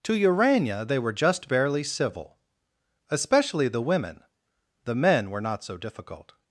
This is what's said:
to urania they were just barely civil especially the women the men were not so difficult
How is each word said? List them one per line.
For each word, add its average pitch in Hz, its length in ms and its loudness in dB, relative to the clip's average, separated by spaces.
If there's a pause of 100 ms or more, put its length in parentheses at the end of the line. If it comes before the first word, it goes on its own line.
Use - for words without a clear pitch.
to 220 120 0
urania 190 680 2
they 131 140 0
were 117 160 0
just 170 340 0
barely 143 360 0
civil 143 540 -6 (720)
especially 156 580 2
the 117 140 -2
women 131 420 -2 (600)
the 120 100 -4
men 131 340 2
were 101 120 -6
not 107 220 -4
so 92 140 -10
difficult 87 560 -14 (160)